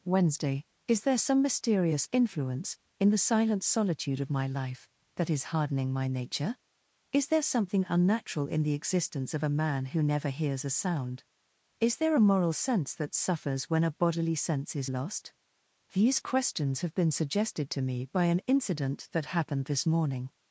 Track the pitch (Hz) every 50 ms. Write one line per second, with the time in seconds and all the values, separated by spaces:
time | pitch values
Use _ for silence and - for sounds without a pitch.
0 | _ 180 180 190 180 160 143 - - 139 135 139 - _ _ _ _ - 233 214
1 | - 277 262 240 - - 269 269 269 277 - - - 233 214 190 180 165 156 143
2 | - - - 254 247 220 - 151 135 127 127 131 185 - - _ _ _ _ _
3 | 196 202 214 208 - - 233 220 226 220 214 190 - - - 226 208 190 160 -
4 | - 143 135 131 139 139 143 135 135 135 135 139 131 131 127 - - _ _ _
5 | _ _ _ - 170 160 160 139 - - 165 160 151 135 139 135 131 131 131 135
6 | 131 131 131 127 123 - - - 139 190 254 _ _ _ _ _ _ _ _ _
7 | _ _ - 285 262 - 311 320 294 - - 240 202 - - 190 185 - 175 175
8 | 175 185 214 226 - - - 156 143 143 160 156 151 151 147 143 - - - 180
9 | - - - 139 131 120 - 151 151 147 147 151 156 156 143 135 131 131 165 160
10 | 151 147 147 147 143 143 135 143 160 143 139 131 - 139 - - - 185 175 143
11 | 127 123 127 - _ _ _ _ _ _ _ _ _ _ _ _ 226 240 - -
12 | 311 320 320 277 214 202 196 190 175 165 160 - - - 247 190 143 - - -
13 | 151 147 - - - - 175 156 - 147 135 135 - - 165 160 165 165 156 _
14 | 175 170 165 170 165 165 165 156 - - 156 135 143 - - 143 131 135 131 127
15 | 135 196 - - - - _ _ _ _ _ _ _ _ _ _ _ _ - 185
16 | 208 254 269 - - - - 262 254 - - - 147 135 135 - - 160 _ 202
17 | 170 160 - - 160 143 - 202 220 - - - 143 - - 139 131 131 127 123
18 | 127 131 - 185 175 170 170 185 _ - 269 277 - - 175 147 139 135 139 -
19 | - - - 165 147 - - 175 156 - 147 135 135 - 143 - - 160 160 165
20 | 160 143 135 127 127 131 _ _ _ _